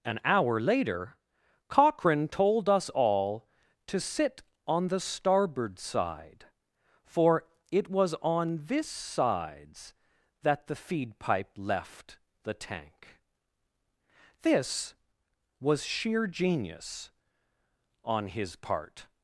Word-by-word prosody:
An - - -4
hour 115 -2 +5
later, 245 - 0 0.5
Cochrane 180 - +5
told 200 +6 +2
us 195 -3 +4
all 100 +2 +1 0.4
to 195 - -1
sit 270 - -1 0.2
on 170 +4 +1
the 190 +1 0
starboard 170 - +1
side, 80 -3 -5 0.6
for 165 -1 +3 0.2
it 195 +2 +1
was 190 -3 +2
on 165 -1 0
this 305 - -1
sides 75 +1 -3 0.5
that 145 -1 +1
the 150 - -5
feed 130 - -6
pipe 95 +1 -1
left 100 +1 -6 0.3
the - - -5
tank. - - -13 1.2
This - - +1 0.6
was 145 +1 +1
sheer 225 -1 0
genius 175 - -3 0.9
on 110 -3 -2
his 100 -2 -6
part. - - -6
160 Hz, 105 wpm, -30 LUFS, -, 1.2 s, hour